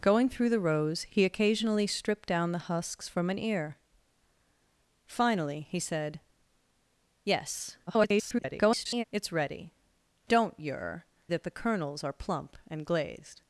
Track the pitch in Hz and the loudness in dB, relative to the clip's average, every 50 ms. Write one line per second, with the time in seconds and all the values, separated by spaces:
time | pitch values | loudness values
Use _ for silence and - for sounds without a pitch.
0 | - 202 208 233 254 254 - - 240 240 233 220 180 160 156 151 156 156 165 - | 6 6 6 6 4 2 2 0 0 2 2 2 2 2 2 2 2 0 -2 -4
1 | - - - 214 190 185 - - 214 208 220 214 220 226 214 208 208 196 - - | -8 -2 2 4 4 4 4 2 2 2 2 2 0 0 2 0 0 -2 -4 -4
2 | - - 208 _ - - 180 170 170 170 175 175 - - 175 170 170 - - - | -2 -2 -4 _ -2 -2 0 0 0 0 -2 -4 -4 -4 -4 -4 -4 -6 -10 -10
3 | - - - 180 175 180 190 - - 226 214 180 151 151 147 _ _ _ _ _ | -12 -6 -4 -2 -2 -2 -2 -4 -4 -2 -2 -2 -4 -6 -10 _ _ _ _ _
4 | _ _ _ _ _ _ _ _ _ _ _ _ _ _ _ _ _ _ _ _ | _ _ _ _ _ _ _ _ _ _ _ _ _ _ _ _ _ _ _ _
5 | _ _ - - 240 240 226 185 156 143 147 151 147 _ - 175 - - 170 156 | _ _ 0 2 2 4 4 2 -2 -4 -6 -8 -8 _ -6 -6 -4 -4 -4 -4
6 | 151 151 151 156 _ _ _ _ _ _ _ _ _ _ _ _ _ _ _ _ | -4 -6 -8 -12 _ _ _ _ _ _ _ _ _ _ _ _ _ _ _ _
7 | _ _ _ _ _ 202 190 135 151 - - - - - - _ _ - - 220 | _ _ _ _ _ 0 0 0 -2 -8 -10 -10 -10 -12 -14 _ _ 0 4 4
8 | 214 - 202 214 - - - 240 - 131 - - 208 214 233 - - - 240 240 | 4 6 4 2 2 0 -4 -2 -2 -2 0 4 4 4 4 4 0 -2 -2 -2
9 | 226 _ - 208 - - 175 160 147 - - - - 165 _ _ _ _ _ _ | -2 _ -4 -6 -4 -2 0 0 0 -2 -4 -10 -14 -16 _ _ _ _ _ _
10 | _ _ _ _ _ - 233 233 220 180 - - 151 147 131 135 - 85 85 170 | _ _ _ _ _ 2 2 2 2 0 -4 -8 -8 -8 -6 -6 -6 -8 -8 -10
11 | - _ _ _ _ - 175 156 - 175 _ - - 233 220 190 156 143 143 147 | -14 _ _ _ _ -4 -4 -4 -4 -8 _ -4 -2 -2 0 0 -2 -4 -6 -6
12 | - 139 139 _ - - 180 143 147 - - - - - 160 156 151 - 170 160 | -6 -6 -8 _ -4 -4 -4 -4 -4 -10 -18 -20 -16 -12 -10 -10 -4 0 0 0
13 | 143 - - - 147 - - - _ | 0 -2 -8 -14 -18 -20 -20 -20 _